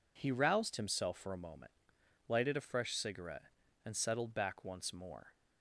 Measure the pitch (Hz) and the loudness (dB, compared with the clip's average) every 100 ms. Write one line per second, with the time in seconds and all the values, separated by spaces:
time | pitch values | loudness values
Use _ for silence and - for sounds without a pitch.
0 | _ - 139 127 147 208 220 - 104 - | _ -2 0 6 6 6 2 -2 -2 2
1 | 92 - 98 92 85 78 58 _ _ _ | 0 0 -6 -6 -6 -12 -16 _ _ _
2 | _ _ - 117 127 143 - 127 113 - | _ _ 2 4 4 2 0 -2 0 -2
3 | 110 92 85 71 - _ _ _ 113 107 | -2 -4 -8 -8 -12 _ _ _ -6 -2
4 | - 113 117 113 98 - 95 90 - 90 | 0 2 0 0 -2 -2 -8 -6 -6 -6
5 | 90 62 - _ _ _ | -10 -10 -14 _ _ _